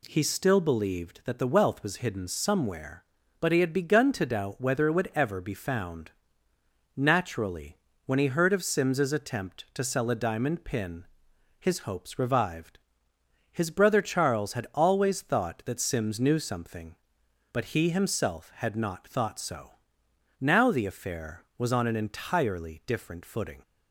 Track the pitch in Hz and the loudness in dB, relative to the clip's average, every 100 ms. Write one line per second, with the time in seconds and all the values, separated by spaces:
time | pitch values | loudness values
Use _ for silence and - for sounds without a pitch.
0 | - 156 139 - 190 196 156 117 101 90 | -2 -2 0 2 4 4 4 0 0 -2
1 | 85 - - 123 127 180 170 - 104 - | -8 -10 -8 -2 2 4 4 0 -8 -6
2 | 120 95 90 - - 202 117 80 76 78 | -6 -4 -8 -4 0 0 0 -4 -12 -16
3 | _ _ _ _ 165 170 180 170 170 208 | _ _ _ _ 2 2 2 0 4 6
4 | 277 254 143 110 98 - 127 135 151 165 | 6 2 -2 -2 -4 -2 -2 2 2 2
5 | 190 151 127 95 92 95 - 123 90 82 | -2 0 0 -2 -8 -8 -4 -4 -4 -10
6 | 80 _ _ _ _ _ _ _ _ - | -16 _ _ _ _ _ _ _ _ 0
7 | 143 175 175 - 104 85 71 - _ _ | 4 2 0 -4 -4 -4 -12 -20 _ _
8 | - 135 139 135 180 196 - - 131 131 | -2 0 2 4 4 2 0 0 2 2
9 | 135 147 - 110 95 - - - 127 131 | 0 -2 -4 -6 -6 -12 -12 -6 -2 -2
10 | 117 117 117 110 135 170 - 127 90 85 | 0 0 -2 0 -2 -2 -4 -4 -4 -8
11 | - _ _ _ _ _ 185 175 - 95 | -16 _ _ _ _ _ -2 -2 -6 -8
12 | - - 123 127 101 82 - _ _ _ | -8 -4 2 2 2 -4 -16 _ _ _
13 | _ _ _ _ _ - 165 160 208 208 | _ _ _ _ _ -4 -4 4 6 6
14 | - 185 151 113 101 120 - - 170 196 | 2 2 2 2 -2 -6 -6 2 4 4
15 | 196 190 - 123 85 - - 123 - 123 | 2 0 -2 -2 -2 -6 -8 -4 -2 0
16 | 107 107 135 156 - 90 82 87 82 - | 0 2 2 2 -2 -8 -8 -14 -16 -20
17 | _ _ _ _ _ 123 - 156 170 175 | _ _ _ _ _ -6 -2 0 2 2
18 | 196 - 117 82 - - 117 107 107 90 | 0 0 -2 -4 -16 -4 -4 -2 -4 -4
19 | - 135 110 - - 78 69 _ _ _ | -6 -4 -4 -6 -10 -12 -14 _ _ _
20 | _ _ _ _ 135 190 254 147 98 - | _ _ _ _ 2 4 4 2 -2 -6
21 | 98 82 78 80 _ - 120 123 117 113 | -8 -8 -10 -14 _ -4 0 2 2 0
22 | 107 - - 180 120 90 82 80 - 113 | -4 -8 -2 0 0 -2 -8 -12 -6 -6
23 | - 87 - 117 85 69 _ _ _ | -6 -14 -10 -6 -6 -10 _ _ _